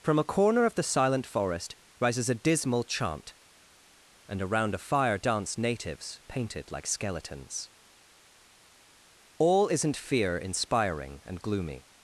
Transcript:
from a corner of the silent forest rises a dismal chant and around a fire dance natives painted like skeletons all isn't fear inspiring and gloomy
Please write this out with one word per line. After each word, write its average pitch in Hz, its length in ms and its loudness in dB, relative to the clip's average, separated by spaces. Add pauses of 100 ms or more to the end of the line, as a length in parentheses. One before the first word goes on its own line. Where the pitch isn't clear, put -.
from 151 160 2
a 151 60 4
corner 226 420 4
of 226 80 2
the - 80 0
silent 135 460 2
forest 95 480 -2 (240)
rises 120 280 2
a 127 60 2
dismal 127 500 2
chant - 520 -4 (920)
and 98 140 -4
around 107 320 0
a 95 60 -4
fire 127 400 2
dance 107 400 -2
natives 113 720 -4
painted 110 420 -6
like 71 160 -8
skeletons 78 840 -6 (1700)
all 185 300 6
isn't 156 300 0
fear 98 400 0
inspiring 85 880 -2
and 90 160 -10
gloomy 85 480 -4 (140)